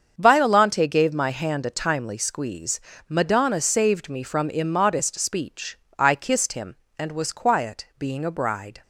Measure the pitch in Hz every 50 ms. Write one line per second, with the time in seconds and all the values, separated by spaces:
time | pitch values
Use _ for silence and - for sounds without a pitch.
0 | _ _ _ - 175 226 269 302 294 233 202 208 214 214 - - 156 147 - 156
1 | 160 160 151 151 139 131 127 131 160 156 151 143 127 120 _ - - 170 156 139
2 | 120 110 104 110 - - - - 143 120 95 82 82 - - - - - - -
3 | _ _ 151 165 175 160 208 240 269 277 214 165 - - - 226 220 214 208 170
4 | - - 139 131 127 - - 151 151 151 - 156 160 165 165 180 196 208 - -
5 | - - - - - - - 190 135 - _ - - - - _ _ _ _ -
6 | 135 139 143 - - - 254 247 - - - 123 107 92 - _ _ _ _ -
7 | 151 156 151 156 160 - - - - 240 233 170 123 110 107 - - _ _ _
8 | 139 135 131 135 151 170 165 156 131 113 107 101 101 104 110 - _